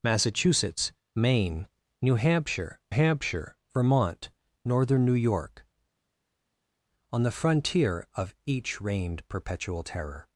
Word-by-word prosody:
Massachusetts, 115 - +3 0.2
Maine, 105 -7 +1 0.3
New 130 0 +4
Hampshire 155 +5 0
Hampshire, 155 -2 +1 0.2
Vermont, 125 -7 +2 0.3
northern 130 +1 +3
New 125 - +4
York, 115 - -1 1.5
on 120 - 0
the 120 0 +2
frontier 150 - +1
of 95 +1 -5
each 130 -6 -3
reigned 95 -5 -4
perpetual 85 -2 -6
terror. 75 -4 -9
120 Hz, 100 wpm, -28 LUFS, 95-135 Hz, 1.5 s, New